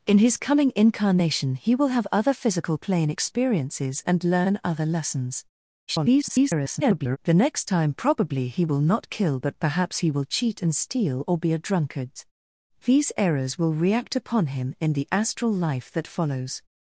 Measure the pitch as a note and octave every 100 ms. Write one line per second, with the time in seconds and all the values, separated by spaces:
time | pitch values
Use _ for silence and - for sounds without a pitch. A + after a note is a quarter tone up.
0 | - G3+ A#3+ - - C#4+ C#4 - A3 -
1 | G3+ F3+ E3 - C3+ C3 - B3 C#4+ B3
2 | G#3 G3 B3 C4+ A#3+ F3+ E3 D#3 - F3+
3 | D#3 - - A#3+ B3+ G3 C3 - C3+ C3+
4 | - F3+ F3 F3+ F3+ G3+ - D#3 D#3 E3
5 | D3 C#3 B2 - - _ _ _ - E3+
6 | D#3 C4+ - B3+ C#4 D#3 C#3 - D4+ D3+
7 | C3 C3 - E3+ C#4 - - F3+ D3+ -
8 | C4 D4+ E3+ C3+ B2+ D3 E3 C#3 D3+ G#3+
9 | - - F3+ C3 C#3+ - D3+ D#3+ F3+ -
10 | E3+ C#3+ C#3 - A#3+ G#3 E3 D3+ - B3+
11 | F3+ B2+ D3 F3 E3+ D#3+ - F#3+ D3 C#3
12 | C3 - - _ _ _ _ _ - C4+
13 | D4 - F#3+ C#3+ C3 - E3 D#3 F3+ A3+
14 | A3+ B3+ - A3+ D3+ C3+ B2+ - D#3 D3
15 | C#3 F#3+ A3 - A#3 G3 E3 B2+ - -
16 | D3+ - D#3 C3 B2+ - _ _